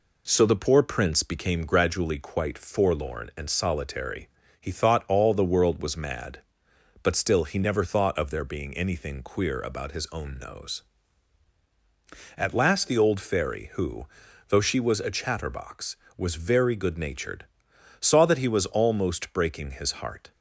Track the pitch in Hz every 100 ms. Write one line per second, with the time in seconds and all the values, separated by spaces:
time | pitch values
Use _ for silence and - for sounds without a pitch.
0 | _ _ - - 110 101 - 135 135 -
1 | 92 78 - 82 95 85 73 90 87 92
2 | 80 73 - - 78 - - - 95 80
3 | 67 58 58 - 76 - 92 76 69 64
4 | 65 50 - _ _ _ - 92 113 117
5 | - 98 110 101 92 90 87 78 73 80
6 | 76 60 65 - _ _ _ _ _ -
7 | 95 - - 95 80 98 101 101 90 104
8 | 95 - 76 78 69 76 69 69 92 87
9 | 76 69 62 - 87 64 62 65 69 80
10 | - 80 71 65 65 50 - - _ _
11 | _ _ _ _ _ _ _ _ _ _
12 | _ - - - 98 98 147 196 - 120
13 | 107 104 - 95 69 50 52 - 80 55
14 | 67 - - - _ 101 104 131 120 107
15 | 107 - - 113 71 - - - - -
16 | _ - 90 80 85 123 123 107 95 82
17 | 76 67 - 50 - _ _ _ - -
18 | - 151 165 147 127 107 90 107 117 107
19 | 92 85 - - 82 76 71 67 71 -
20 | 57 - - _